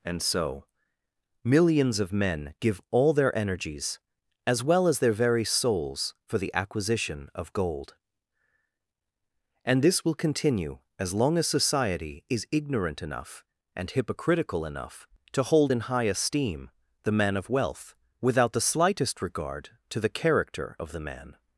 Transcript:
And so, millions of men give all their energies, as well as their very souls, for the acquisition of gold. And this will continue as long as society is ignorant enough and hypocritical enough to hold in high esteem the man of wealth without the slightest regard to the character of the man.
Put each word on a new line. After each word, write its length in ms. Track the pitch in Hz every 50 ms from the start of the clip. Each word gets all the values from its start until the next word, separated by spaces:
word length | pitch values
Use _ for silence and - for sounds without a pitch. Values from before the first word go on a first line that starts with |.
| _
And 180 | 87 87 82
so, 440 | - - - 92 80 69 67 69 - _ _ _ _ _ _ _ _ _ _ _ _ _ _ _ _
millions 560 | 117 135 156 175 170 160 147 135 127 110 101
of 140 | 104 87 104
men 420 | 101 101 95 82 76 73 71 73 _
give 220 | - 113 101 - _ _
all 220 | - 120 135 156 151
their 220 | 147 139 131 -
energies, 640 | 110 107 98 92 87 - 82 73 71 - - - - _ _ _ _ _ _ _ _ _
as 160 | - 123 110 120
well 240 | 143 170 185 185
as 120 | 175 143 -
their 140 | 131 120 107
very 320 | 104 120 120 120 117 107
souls, 680 | - - - - 123 107 87 73 69 69 - - - - _ _
for 120 | _ -
the 160 | 101 95 - -
acquisition 760 | 87 98 - - 110 92 101 117 107 - - 78 73 69 - _
of 180 | - 85 - _
gold. 420 | 104 92 87 78 69 69 - _ _ _ _ _ _ _ _ _ _ _ _ _ _ _ _ _ _ _ _ _ _ _ _ _ _ _ _ _ _ _ _ _ _ _
And 200 | 117 127 131 127
this 200 | 175 180 - -
will 120 | 165 156
continue 640 | - - 156 139 - - 151 127 98 82 71 65 65 _ _ _
as 160 | - 98 90 95
long 240 | 104 117 143 165
as 100 | 170 156
society 760 | - - 143 - - - 139 127 101 90 80 82 76 71 78 _ _
is 180 | 131 107 - _
ignorant 500 | - 151 147 143 139 110 90 82 73 -
enough 420 | 85 76 67 62 69 - - - _ _ _ _ _ _ _
and 160 | - 92 87
hypocritical 760 | - 131 123 - 101 - - - 175 170 151 - - 85 78
enough 420 | 78 71 67 60 - - - - _ _ _ _ - -
to 100 | 139 127
hold 300 | - 160 160 147 135
in 100 | 131 117
high 240 | 107 - 127 123 117
esteem 680 | 104 95 - - - - 147 139 107 80 67 65 - _ _ _ _ _ _
the 100 | _ 110
man 240 | 104 107 104 101 98
of 140 | 98 90 -
wealth 440 | 120 135 120 76 - - - - - _ _ _ _ _
without 320 | - 127 117 131 120 117
the 80 | - 120
slightest 600 | - - - 151 170 185 202 - 139 - - -
regard 500 | 95 90 _ - 78 67 69 73 69 - - _ _ _
to 100 | - 113
the 80 | 101 107
character 680 | _ - - 160 151 107 80 - - - 67 - - -
of 140 | 85 78
the 80 | 82 82
man. 380 | 78 73 65 64 - - - _ _ _ _